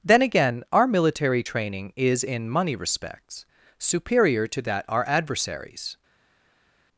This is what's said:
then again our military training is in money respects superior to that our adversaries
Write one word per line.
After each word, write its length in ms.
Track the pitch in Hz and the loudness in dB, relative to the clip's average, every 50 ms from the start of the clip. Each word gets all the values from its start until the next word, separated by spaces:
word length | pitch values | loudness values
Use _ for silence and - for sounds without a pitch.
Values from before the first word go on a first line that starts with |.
| - | 6
then 180 | 180 214 247 | 6 6 6
again 420 | 262 233 - 180 143 127 120 120 - _ | 6 4 4 2 2 2 0 -4 -6 _
our 160 | - 196 240 | 2 2 4
military 560 | 262 220 180 165 160 147 - 151 131 127 123 | 4 2 2 2 2 2 2 0 0 0 0
training 520 | 117 - - 120 107 104 98 95 95 101 _ | -2 -2 -4 -4 -4 -4 -6 -8 -10 -10 _
is 260 | 127 131 127 127 120 | 0 2 2 2 2
in 260 | 123 127 127 117 113 113 | -2 -4 -4 -6 -6 -2
money 260 | 123 165 190 170 123 | -2 -2 -2 -2 -4
respects 680 | 95 87 - - - - - - - _ _ - - - _ _ _ _ _ _ _ | -4 -4 -6 -4 -6 -6 -12 -12 -16 _ _ -20 -20 -20 _ _ _ _ _ _ _
superior 680 | - - - 175 _ - 240 247 226 165 123 107 110 110 | -4 -2 -2 -2 _ 2 4 4 4 4 4 2 0 -2
to 120 | - 135 | -4 -6
that 220 | 120 113 101 98 - - | -4 -4 -4 -4 -4 -2
our 180 | 110 117 120 | -2 -2 0
adversaries 920 | - 143 165 170 143 127 - - - 82 69 - - - - - - - _ _ _ _ _ _ _ _ _ _ _ _ _ _ _ _ _ _ _ _ | 0 0 0 0 -2 -4 -4 -4 -6 -8 -10 -12 -14 -16 -14 -14 -14 -14 _ _ _ _ _ _ _ _ _ _ _ _ _ _ _ _ _ _ _ _